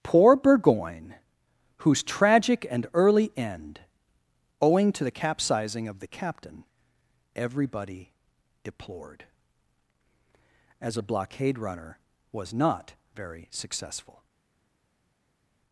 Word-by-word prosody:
Poor 210 +11 +8
Burgoyne, 105 - +2 0.6
whose 145 -4 +2
tragic 225 +3 +3
and 120 -2 -5
early 210 +5 +4
end, 85 - -9 0.8
owing 185 +7 +4
to 160 - -6
the 125 - -3
capsizing 115 -7 -3
of 105 -2 -14
the - - -15
Captain, - - -11 0.7
everybody 115 -8 -7 0.5
deplored, - - -17 1.5
as 115 0 -7
a 115 - -4
blockade 115 +6 -4
runner 90 -6 -11 0.3
was - - -11
not - - -2 0.2
very 80 -1 -15
successful. - - -10
120 Hz, 90 wpm, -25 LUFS, -, 1.5 s, Poor